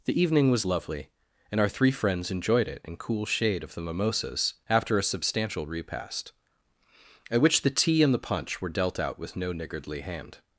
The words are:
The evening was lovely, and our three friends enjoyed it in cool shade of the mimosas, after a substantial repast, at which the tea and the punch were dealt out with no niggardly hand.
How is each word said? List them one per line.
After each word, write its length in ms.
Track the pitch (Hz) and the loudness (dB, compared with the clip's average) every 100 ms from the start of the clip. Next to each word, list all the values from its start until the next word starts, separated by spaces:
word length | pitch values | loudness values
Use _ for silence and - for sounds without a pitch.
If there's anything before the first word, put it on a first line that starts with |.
The 140 | - 131 | 0 2
evening 320 | 175 151 135 | 4 6 6
was 160 | 120 92 | 4 2
lovely, 440 | 87 - 76 69 _ _ _ _ | -2 -2 -8 -8 _ _ _ _
and 80 | 107 | 0
our 100 | 104 | 0
three 220 | - 131 | 4 2
friends 400 | - 104 90 90 | 4 0 0 -2
enjoyed 360 | 92 87 120 107 | -4 2 0 0
it 140 | 69 - | -6 -12
in 120 | 82 | -12
cool 280 | - 110 107 | -4 -4 -2
shade 380 | - 110 92 | 0 0 -2
of 120 | 80 - | -6 -8
the 60 | |
mimosas, 760 | 85 85 107 107 62 67 - - - | -6 -2 0 0 -4 -4 -4 -6 0
after 280 | 113 - 107 | 0 2 0
a 60 | |
substantial 640 | - 92 - 110 110 - 76 | 0 -2 -2 -2 -4 -4 -4
repast, 680 | 82 - - 104 - - _ _ _ _ _ _ _ - - - | -6 -6 -8 -8 -10 -12 _ _ _ _ _ _ _ -20 -20 -2
at 100 | 117 | 4
which 200 | 156 - | 4 4
the 80 | 143 | 2
tea 340 | 139 - 160 | 2 2 4
and 100 | 147 | 4
the 60 | 123 | 4
punch 420 | - 90 - - | 0 -4 -4 -6
were 80 | 90 | -4
dealt 300 | 87 92 - | 0 0 0
out 200 | 73 - | -4 -4
with 160 | 82 92 | -8 -4
no 160 | 90 | -4
niggardly 500 | 85 80 80 73 73 | -4 -6 -8 -6 -8
hand. 380 | 92 82 76 - _ | -6 -8 -10 -18 _